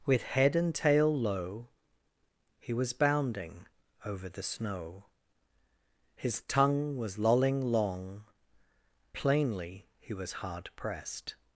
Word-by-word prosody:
With 135 -4 +3
head 140 +3 +4
and 170 -1 +2
tail 150 +1 +5
low 105 -2 -3 0.9
he 120 - -5
was 125 +1 0
bounding 125 - 0 0.4
over 95 -2 -7
the 95 +2 -10
snow. 95 -3 -5 1.1
His - - -2
tongue 140 +1 +2
was 110 -4 -5
lolling 130 +5 +4
long; 105 -4 -1 0.9
plainly 100 - 0
he - - -8
was - - -7
hard - - -8
pressed. - - -7
120 Hz, 110 wpm, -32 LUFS, 95-140 Hz, 1.1 s, tail